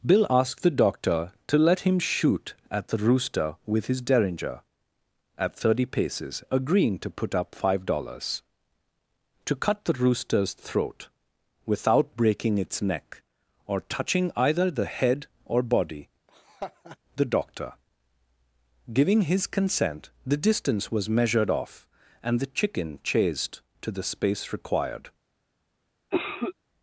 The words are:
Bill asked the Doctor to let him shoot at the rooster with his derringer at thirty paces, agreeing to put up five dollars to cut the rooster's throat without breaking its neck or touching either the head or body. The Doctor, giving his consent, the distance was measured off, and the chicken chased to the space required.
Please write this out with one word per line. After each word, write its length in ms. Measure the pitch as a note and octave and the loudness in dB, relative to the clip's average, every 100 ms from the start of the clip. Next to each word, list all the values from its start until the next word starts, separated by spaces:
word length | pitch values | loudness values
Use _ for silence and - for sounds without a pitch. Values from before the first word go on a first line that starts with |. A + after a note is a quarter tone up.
Bill 240 | A#2+ G3+ G#3+ | 4 4 6
asked 340 | B2+ C3 - | 4 2 0
the 80 | F3 | 0
Doctor 640 | C3 G#2+ - - E2 F2 _ - | 4 2 2 0 0 -2 _ 0
to 100 | D3+ | 4
let 240 | D#3+ F#3 | 4 4
him 180 | F#3 F#3 | 2 0
shoot 540 | - - D3+ F#2+ - - _ | 0 0 2 2 -4 -20 _
at 160 | G#2 - | -6 -4
the 100 | G#2+ | 0
rooster 580 | G#2+ B2+ - - D#2 D#2 | 2 2 0 -2 -4 -6
with 220 | - A2 - | -2 -2 0
his 120 | C3 | -4
derringer 640 | B2 B2+ G2 E2+ D2 B1+ _ _ _ _ _ _ _ - | 2 2 2 -2 -6 -8 _ _ _ _ _ _ _ -6
at 200 | F#2 - | -6 0
thirty 280 | A2+ A2+ | 0 2
paces, 560 | B2+ - D#2+ - C#2+ - - | 0 -2 -2 -4 -10 -10 -4
agreeing 500 | C3+ C3+ G3 C3+ F#2 | -2 2 2 2 -2
to 100 | F#2+ | -8
put 260 | - G#2+ | -6 -4
up 180 | F#2 F2 | -2 -4
five 320 | - G2 F#2+ | -2 0 0
dollars 560 | F#2 D#2 A#1+ B1 - - _ _ _ _ _ _ _ _ _ _ | -2 -4 -4 -10 -10 -10 _ _ _ _ _ _ _ _ _ _
to 120 | - | -6
cut 280 | C3+ - G3+ | -2 0 0
the 100 | - | -2
rooster's 600 | C3+ B2+ B2 - A2 F#2+ | 2 2 2 0 0 0
throat 560 | - - G#2+ C#2+ - - _ _ _ _ _ | -6 -4 -2 -2 -6 -20 _ _ _ _ _
without 500 | - G#2 - A#2 C#3+ | -2 0 4 2 2
breaking 420 | - A2+ G#2 A#2 G2+ | 2 2 2 0 0
its 240 | F#2 - | -2 -2
neck 400 | G2 E2 _ - _ _ _ _ - | -2 -2 _ -20 _ _ _ _ -6
or 140 | G2 | -6
touching 500 | - - B2+ F#3 F3+ - | -4 -8 -2 0 0 0
either 340 | C3 D#3 F#3 | 0 2 0
the 140 | C3 | -2
head 420 | G2+ - B2 C#3 - _ | -4 0 0 0 -4 _
or 180 | - A#2+ | -2 -2
body. 460 | B2 A2+ E2+ D2+ - _ _ - _ _ F#3+ _ F3 D#3 _ | 2 0 0 -6 -14 _ _ -20 _ _ -14 _ -20 -20 _
The 100 | C3 | -4
Doctor, 480 | C3+ G#2+ - - B1 - _ _ _ _ _ _ _ _ _ _ - | 0 0 -2 -10 -12 -12 _ _ _ _ _ _ _ _ _ _ -4
giving 300 | A#2 D3+ A3 | 0 4 2
his 260 | D#3 F#3 - | 2 -2 -2
consent, 640 | - G3 - F2 D2+ - _ | -2 -2 0 -2 -4 -14 _
the 120 | B2+ D3 | -2 0
distance 540 | D3+ G#2+ - G#2+ - | 2 0 0 -2 -2
was 200 | A2 G2+ | -4 0
measured 400 | A2+ A#2 A2+ G2+ | 0 2 2 2
off, 360 | C#2+ B1 - _ _ _ _ | 0 -4 -14 _ _ _ _
and 160 | A#2+ A#2+ | -4 -2
the 140 | C3+ | -2
chicken 460 | - G#3 - E2 C#2+ | -2 -2 -2 -6 -8
chased 580 | - A#2 F#2 D2 - - _ _ | -2 2 2 -2 -8 -12 _ _
to 80 | - | -8
the 140 | F#2+ | -6
space 480 | - - G#2 G2+ - | -8 -2 -2 -2 -6
required. 580 | G#2 - E2+ C#2 A1+ - _ _ _ _ _ _ _ _ _ _ G4 - - D4 - _ _ | -10 -2 -2 -2 -8 -16 _ _ _ _ _ _ _ _ _ _ -2 -2 -6 -8 -8 _ _